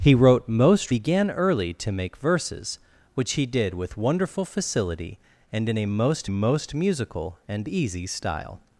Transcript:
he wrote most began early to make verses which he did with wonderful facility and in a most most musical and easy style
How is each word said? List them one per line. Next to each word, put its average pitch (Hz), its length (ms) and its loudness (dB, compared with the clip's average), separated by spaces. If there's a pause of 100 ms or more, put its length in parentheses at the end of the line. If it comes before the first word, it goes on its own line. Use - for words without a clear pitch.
he 143 140 8
wrote 123 340 6
most 131 420 4
began 165 420 0
early 123 440 0
to - 180 -6
make 92 240 -4
verses - 640 -4 (360)
which 127 200 -4
he 143 120 0
did 117 280 0
with 90 240 -6
wonderful 175 480 -2
facility 90 760 -4 (320)
and 110 160 -2
in 113 80 -2
a 107 80 0
most 110 460 0
most 110 480 -2
musical 123 720 -4
and 104 200 -6
easy 101 400 -4
style - 520 -8 (200)